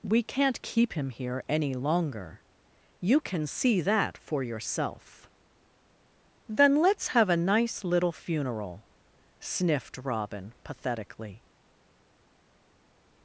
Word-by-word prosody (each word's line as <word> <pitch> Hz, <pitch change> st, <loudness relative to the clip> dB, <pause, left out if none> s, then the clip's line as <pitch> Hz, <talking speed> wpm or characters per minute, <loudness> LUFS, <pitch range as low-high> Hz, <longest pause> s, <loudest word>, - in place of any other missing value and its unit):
"We 220 Hz, +3 st, +3 dB
can't 270 Hz, +1 st, 0 dB
keep 235 Hz, 0 st, +1 dB
him 140 Hz, -5 st, -3 dB
here 125 Hz, +1 st, -5 dB
any 145 Hz, -2 st, 0 dB
longer. 135 Hz, -, -2 dB, 0.6 s
You 240 Hz, +12 st, +4 dB
can 180 Hz, -, -4 dB
see 200 Hz, -, +2 dB
that 205 Hz, +4 st, +1 dB
for 150 Hz, -3 st, -4 dB
yourself." 115 Hz, -4 st, -5 dB, 1.2 s
"Then 285 Hz, +6 st, +6 dB
let's 390 Hz, +4 st, +3 dB
have 225 Hz, -5 st, +5 dB
a 175 Hz, -, +4 dB
nice 205 Hz, +7 st, +1 dB
little 175 Hz, -1 st, +2 dB
funeral," 125 Hz, -, -5 dB, 0.5 s
sniffed 155 Hz, -7 st, -1 dB
Robin, 110 Hz, -5 st, -5 dB
pathetically. 115 Hz, -5 st, -8 dB
155 Hz, 105 wpm, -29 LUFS, -, 1.2 s, Then